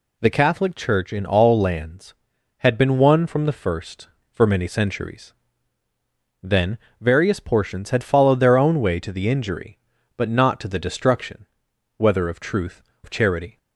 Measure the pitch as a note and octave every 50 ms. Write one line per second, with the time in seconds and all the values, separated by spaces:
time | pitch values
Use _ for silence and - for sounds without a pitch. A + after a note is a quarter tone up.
0 | _ _ _ _ A2+ A2+ - - C#3+ D#3 E3+ - G3 F#3+ - - - - G#2+ F#2+
1 | F2+ - A2 G#2 G2 E2+ F#2+ G#2 A2+ A#2 A#2 A2 G2 F#2 F2 D#2+ D#2 D#2+ E2+ F#2+
2 | - - _ _ _ _ _ _ _ _ _ _ - B2+ A#2 G#2+ C3+ C3 C3+ B2+
3 | C3+ C#3+ D3+ D#3+ E3+ D#3+ - D3+ D3+ D3+ C#3+ - - F#2+ E2+ D#2+ - - - _
4 | - _ _ _ _ _ _ - A#2 G#2+ G2 F#2 F2+ F2 - A2 G#2 G2+ - -
5 | - - - - - - _ _ _ _ _ _ _ _ _ _ _ _ _ _
6 | _ _ _ _ _ _ _ _ - F#2+ G2+ F#2+ F2 F#2 A2+ - _ _ _ _
7 | A2 A#2+ B2+ D3 E3+ G3+ G3+ - _ - A#2+ G#2+ G2 - - F#2 G2 - - B2
8 | - - - C#3 C3+ C3+ C3+ B2+ B2+ B2+ B2 C3 C#3 D#3 E3 D3+ A2+ F#2 E2+ F2
9 | - G#2+ F#2 F#2 F#2 A2 C3 C#3 A#2 G#2 E2+ - - - - _ _ _ _ _
10 | _ _ _ - A#2+ G#2+ A2+ B2 C3 C3 - - - G2+ F#2 F2+ E2+ F2 - -
11 | - C3 B2 - - - - - - _ _ _ _ _ _ _ _ _ _ _
12 | A2 G#2+ F#2+ F#2+ F2 E2+ E2 - - - - G#2 E2+ F2 - _ _ _ _ _
13 | - - - - A#2 G2+ F2+ E2 E2+ - _ _ _ _ _